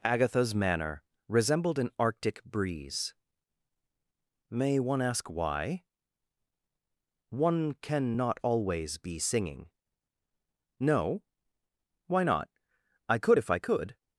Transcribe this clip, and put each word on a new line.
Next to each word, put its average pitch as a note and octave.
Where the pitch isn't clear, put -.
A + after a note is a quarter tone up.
Agatha's B2
manner E2
resembled D3
an B2
Arctic A2+
breeze. E2+
"May C3+
one C3
ask B2
why?" E2
"One D#3
can C3
not A#2+
always F#2
be E2+
singing." D#2+
"No? C3+
Why F#3
not? G#2+
I A#2
could G#3
if A#2+
I F2+
could." G2+